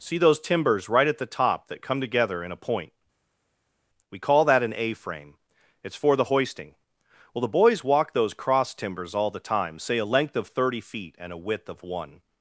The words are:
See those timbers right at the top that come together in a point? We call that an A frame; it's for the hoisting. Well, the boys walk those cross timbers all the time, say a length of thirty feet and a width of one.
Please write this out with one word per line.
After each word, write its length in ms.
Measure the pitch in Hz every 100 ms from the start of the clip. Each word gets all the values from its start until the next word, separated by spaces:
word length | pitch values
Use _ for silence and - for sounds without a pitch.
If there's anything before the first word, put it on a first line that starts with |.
See 160 | - 165
those 220 | 165 151
timbers 500 | - 170 139 101 92
right 180 | 120 151
at 120 | 147
the 80 | 123
top 400 | - 123 85 _
that 160 | 87
come 180 | - 135
together 420 | 127 120 110 90
in 80 | 87
a 60 | 90
point? 340 | - 107 80 _ _ _ _ _ _ _ _ _ _ _ _
We 80 | 98
call 260 | - 143 151
that 180 | 131
an 100 | 117 107
A 180 | 113
frame; 420 | 110 95 80 73 _ _ _ _ _
it's 100 | 98
for 220 | - 147 135
the 80 |
hoisting. 500 | 123 135 127 - 73 _ _ _ _ _ _
Well, 100 | 117
the 160 | 117 151
boys 260 | 226 202
walk 300 | 127 143 156
those 200 | 127 110
cross 400 | - - 131 127
timbers 400 | - 104 90 87
all 160 | 104 104
the 80 | 95
time, 400 | - 107 85 78
say 200 | - 120
a 80 | 104
length 300 | 127 151 123
of 120 | 98
thirty 320 | - 127 120
feet 340 | - 113 85 _
and 120 | 87
a 60 | 87
width 320 | 92 104 -
of 140 | 82
one. 380 | 90 87 73 78 _ _